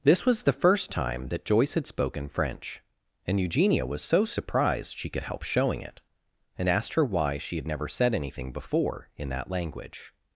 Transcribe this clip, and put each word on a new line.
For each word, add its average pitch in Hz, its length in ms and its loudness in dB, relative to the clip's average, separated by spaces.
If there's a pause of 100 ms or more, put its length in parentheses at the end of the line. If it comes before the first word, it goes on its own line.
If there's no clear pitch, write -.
This 156 220 4
was 240 180 4
the - 100 4
first - 360 4
time 62 380 -2
that 85 180 -4
Joyce 113 300 4
had 160 100 0
spoken 71 420 -2
French, - 540 -4 (460)
and 98 120 2
Eugenia 95 460 2
was 71 160 -4
so 196 240 4
surprised 107 720 -2
she - 120 -6
could - 140 -4
help - 200 -6
showing 120 380 0
it, - 200 -14 (560)
and 90 100 2
asked 92 280 2
her 160 100 4
why 80 320 0
she - 180 -6
had 73 120 -4
never 73 200 -2
said 123 280 0
anything 69 360 -4
before - 640 -2
in 71 140 -6
that 65 220 -4
language. 82 640 -6 (220)